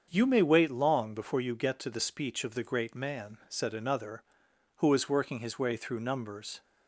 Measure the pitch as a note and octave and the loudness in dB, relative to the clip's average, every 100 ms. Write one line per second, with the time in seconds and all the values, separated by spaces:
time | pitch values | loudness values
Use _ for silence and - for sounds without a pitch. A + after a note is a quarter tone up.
0 | _ F3 C4 B3 D#3 D#3+ D#3+ B2 D3 D3 | _ 2 4 6 8 6 6 2 2 2
1 | A2 G#2+ - C#3 B2 A#2 C3 C3 C3 A#2 | 0 -8 -2 -2 -2 0 -2 -2 -8 -6
2 | - - C#3 - A#2+ A2+ A2+ B2 A2+ B2 | -6 -4 -6 -4 -6 -6 -4 -4 -4 -6
3 | C#3 C#3 G#2 A2 _ - A#2 A2 A#2 C3+ | -8 -8 -12 -16 _ -6 -4 -4 -2 -2
4 | G#2 A2 _ _ _ _ _ _ D3+ C3+ | -4 -14 _ _ _ _ _ _ 4 4
5 | - C#3+ C3+ B2 A#2 - B2+ A#2 - A#2 | 4 0 0 -6 -8 -4 -4 -4 -6 -6
6 | A#2 C3 A2 G2+ G#2+ - _ _ | -4 -4 -6 -12 -12 -16 _ _